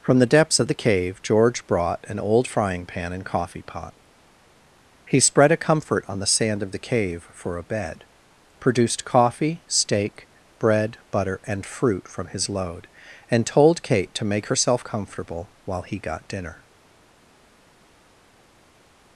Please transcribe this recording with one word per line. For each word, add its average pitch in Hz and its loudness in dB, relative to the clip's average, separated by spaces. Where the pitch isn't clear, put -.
From 127 4
the 127 6
depths 151 4
of 90 0
the - -2
cave 95 0
George 113 2
brought 87 -2
an 101 -6
old 107 2
frying 90 -4
pan 90 -8
and 92 -10
coffee 87 -6
pot. - -14
He 143 4
spread 143 6
a 165 2
comfort 147 -2
on 98 -8
the 95 -2
sand 107 0
of 95 -8
the 98 -8
cave 92 -4
for - -8
a 87 -8
bed, 98 -8
produced 120 0
coffee, 135 2
steak, - -2
bread, 110 2
butter, 95 -2
and 98 -6
fruit 110 -2
from 92 -12
his - -6
load, 90 -6
and 113 2
told 156 6
Kate - 0
to - -6
make 104 -2
herself 127 0
comfortable 87 -10
while 90 -6
he 98 -8
got 82 -10
dinner. 90 -10